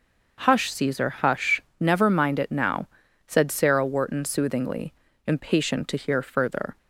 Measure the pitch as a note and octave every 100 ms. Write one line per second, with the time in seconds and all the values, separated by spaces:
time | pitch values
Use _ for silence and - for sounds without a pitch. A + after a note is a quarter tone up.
0 | _ _ _ - - C4 - - C3+ C3+
1 | B2+ - C#3 C3 - - _ _ E3 F3+
2 | G#3+ F3+ D3 C#3+ C#3 C#3+ G#2+ G1+ - _
3 | _ _ _ D#3+ D3+ - D3+ C#3 C3+ C#3
4 | C3+ C#3+ C#3+ - C#3+ B2+ B2+ - - _
5 | _ _ - D#3 - E3 - C3+ - C#3
6 | - C3+ - - B2+ - - -